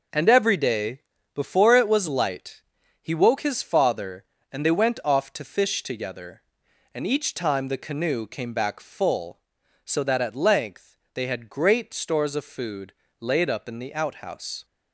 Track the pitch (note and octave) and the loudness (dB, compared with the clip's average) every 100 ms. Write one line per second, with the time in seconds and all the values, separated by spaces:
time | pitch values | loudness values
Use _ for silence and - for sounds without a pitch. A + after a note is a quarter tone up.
0 | _ - F#3 B3 A3 F#3 C3 A2 G#2+ C3 | _ 2 6 6 6 2 2 2 -2 -6
1 | _ _ _ - C#3 F#3 G#3+ B3 G#3+ G#3+ | _ _ _ -8 -2 4 6 6 6 2
2 | F3+ C3+ G#2+ F#2 - - _ _ _ _ | 0 -2 -2 -4 -14 -20 _ _ _ _
3 | - D#3+ G3+ C4+ D4 B3+ - D#3+ C3 A2 | -6 4 4 4 -2 -4 0 4 4 2
4 | G2 F#2 _ _ _ C#3 D#3 E3+ A3+ A#3 | -6 -10 _ _ _ -10 -4 0 0 -2
5 | D3+ C#3 - - C3+ - G3 - - A2 | 0 0 0 -16 -8 -4 -2 -4 -8 -8
6 | G2 F2+ F2 G#2+ _ _ _ _ _ A#2+ | -8 -10 -16 -18 _ _ _ _ _ -8
7 | E3+ C#4 - - E3+ C#3 C3+ C3+ - D3 | -2 -2 -2 -2 0 0 -2 -6 -6 -4
8 | E3 B2 A2 - A#2+ A2+ G#2 - - - | -2 -2 -6 -8 -6 -2 -4 -4 -20 -2
9 | F#3+ A2 E2+ - _ _ _ _ - - | 0 0 -6 -16 _ _ _ _ -6 -4
10 | C3+ B2+ A#2+ A2+ F#3+ F#3 A2 - _ _ | 0 0 -2 0 2 2 0 -12 _ _
11 | _ - B2+ A#2+ A2+ - F3 A#3+ - - | _ -6 -4 -6 -8 0 2 2 0 -12
12 | - D#3 D3 C#3+ - - A#2 G2+ F#2+ _ | -2 0 0 -4 -8 -8 -6 -6 -12 _
13 | _ _ A#2 D3 E3 A2 - A#2 C3 D#3 | _ _ -2 0 0 -4 -6 -10 -10 -6
14 | D#3 - F#2 - - - - _ _ | -6 -6 -14 -12 -12 -14 -16 _ _